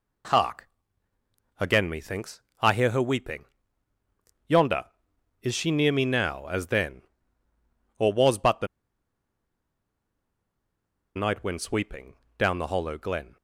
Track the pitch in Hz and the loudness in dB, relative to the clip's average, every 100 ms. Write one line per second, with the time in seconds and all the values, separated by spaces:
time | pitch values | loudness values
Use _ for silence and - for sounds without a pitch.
0 | _ _ - 131 67 - _ _ _ _ | _ _ 0 2 2 -6 _ _ _ _
1 | _ _ _ _ _ _ 92 107 90 80 | _ _ _ _ _ _ 0 2 0 -6
2 | - 98 110 - _ _ 113 104 123 127 | -8 -8 -10 -18 _ _ 2 2 0 0
3 | 123 131 - 73 - _ _ _ _ _ | 0 -2 -4 -14 -16 _ _ _ _ _
4 | _ _ _ _ _ 165 143 71 - _ | _ _ _ _ _ 2 4 0 -6 _
5 | _ _ _ _ 123 117 165 151 147 139 | _ _ _ _ -6 -2 -2 2 2 2
6 | 131 123 90 67 71 92 87 110 80 64 | 0 0 -2 -6 -6 -6 -2 -2 -2 -8
7 | _ _ _ _ _ _ _ _ _ _ | _ _ _ _ _ _ _ _ _ _
8 | 110 104 131 107 120 - 104 _ _ _ | 0 4 4 4 2 2 -6 _ _ _
9 | _ _ _ _ _ _ _ _ _ _ | _ _ _ _ _ _ _ _ _ _
10 | _ _ _ _ _ _ _ _ _ _ | _ _ _ _ _ _ _ _ _ _
11 | _ 95 104 101 101 87 - 110 104 71 | _ -4 -2 -2 -4 -6 -4 -4 -4 -10
12 | 65 - _ - 98 90 78 92 80 78 | -18 -20 _ -2 0 0 -2 -2 -4 -6
13 | 98 87 67 _ | -6 -6 -6 _